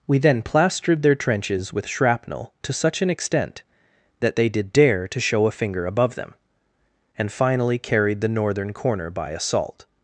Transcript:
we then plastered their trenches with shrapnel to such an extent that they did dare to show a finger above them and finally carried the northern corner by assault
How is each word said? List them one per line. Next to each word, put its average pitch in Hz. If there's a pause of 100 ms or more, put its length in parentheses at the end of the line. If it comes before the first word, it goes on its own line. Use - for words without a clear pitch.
we 139
then 135
plastered 165
their 143
trenches 101
with 104
shrapnel 120 (100)
to 135
such -
an 185
extent 139 (580)
that 113
they 117
did 104
dare 110
to -
show 110
a 110
finger 95
above 120
them - (840)
and 104
finally 123
carried 104
the 110
northern 104
corner 95
by 87
assault - (180)